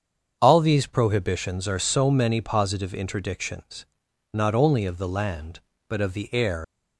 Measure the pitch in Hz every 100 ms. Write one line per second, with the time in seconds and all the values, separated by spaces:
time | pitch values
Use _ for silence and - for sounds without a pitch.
0 | _ _ _ _ 123 165 156 147 - -
1 | 113 104 92 90 - 92 98 92 - 143
2 | 135 139 117 113 107 110 101 101 95 98
3 | 95 104 95 90 - 90 - - - _
4 | _ _ _ 110 107 113 156 131 98 87
5 | 92 95 104 82 80 - _ _ _ 107
6 | 101 95 101 120 110 82 80 _ _